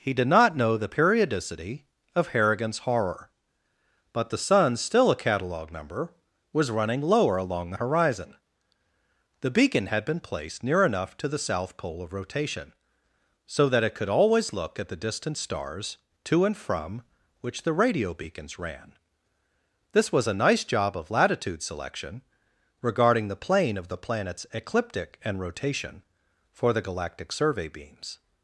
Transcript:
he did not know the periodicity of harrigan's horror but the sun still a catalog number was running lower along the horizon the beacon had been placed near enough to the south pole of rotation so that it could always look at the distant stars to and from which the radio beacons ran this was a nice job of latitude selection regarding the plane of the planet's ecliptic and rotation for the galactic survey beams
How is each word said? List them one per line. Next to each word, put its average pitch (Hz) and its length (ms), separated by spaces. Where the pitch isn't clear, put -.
he 127 140
did 123 120
not 190 300
know 113 200
the 107 120
periodicity 135 960
of 170 140
harrigan's 110 580
horror 110 440
but 113 160
the 110 80
sun 151 400
still 233 340
a 131 60
catalog 90 560
number 85 420
was 147 180
running 110 300
lower 156 360
along 87 340
the 95 120
horizon 131 560
the 131 80
beacon 147 380
had 107 200
been 165 140
placed 80 460
near 165 180
enough 95 360
to 147 100
the 143 100
south 92 380
pole 87 260
of 87 100
rotation 98 600
so 143 220
that 120 160
it 104 100
could - 140
always 214 420
look 87 300
at 98 80
the 92 80
distant 110 400
stars 80 600
to 170 180
and 202 140
from 92 480
which - 240
the 160 100
radio 160 400
beacons 78 460
ran 82 360
this 120 180
was 123 160
a 101 140
nice 208 240
job 101 320
of 82 140
latitude 120 520
selection 78 580
regarding 117 480
the 98 80
plane 170 400
of 87 100
the 90 100
planet's 101 560
ecliptic - 680
and 98 160
rotation 92 640
for 120 220
the 107 80
galactic 87 500
survey 117 380
beams 73 500